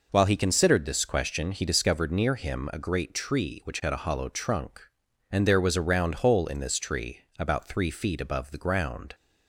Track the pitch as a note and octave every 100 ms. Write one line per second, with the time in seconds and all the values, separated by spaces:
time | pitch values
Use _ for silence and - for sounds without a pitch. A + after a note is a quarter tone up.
0 | _ G2 G2 G#2 G2 - F#3+ A2+ C#2+ -
1 | - C#2+ C2+ - E2 G2 - - - D#2+
2 | D#2+ F2+ A#2 C3+ D2+ C2 C#2 D#2+ D#2+ F2+
3 | E2 - - C#3 A#2 A#2 - - E2 -
4 | E2+ C2+ B1+ - - G2+ C2 - - _
5 | _ _ _ G2 G2+ F#2+ F2+ F2 E2 F2+
6 | E2+ D#2+ B2 G#2+ D#2+ C#2+ C2 - - C#2
7 | A#1+ - _ - D#2 D2 - - E2+ -
8 | G#2+ D2 C2 C2+ - D2 F2 F#2+ D2 A#1+
9 | - - _ _